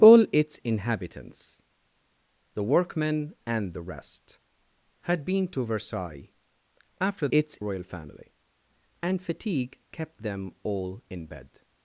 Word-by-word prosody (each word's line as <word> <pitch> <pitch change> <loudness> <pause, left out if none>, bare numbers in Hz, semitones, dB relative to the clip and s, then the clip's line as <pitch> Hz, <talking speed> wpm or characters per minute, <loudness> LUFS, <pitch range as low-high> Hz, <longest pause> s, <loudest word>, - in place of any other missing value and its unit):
All 225 +1 +14
its 150 0 +3
inhabitants, 110 -4 -3 0.9
the 105 - -1
workmen 155 - +2
and 110 -7 -1
the 90 - -6
rest, 95 - -11 0.6
had 175 -3 +1
been 190 +3 +2
to 135 -7 -1
Versailles 95 - -4 0.7
after 190 -5 +1
its 150 0 +3
royal 100 -3 -3
family, 85 -5 -13 0.7
and 180 +2 +1
fatigue 165 - -2
kept 160 -5 -8
them 100 -4 -4
all 95 0 -3
in 90 -5 -7
bed. - - -15
120 Hz, 115 wpm, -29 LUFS, -, 0.9 s, All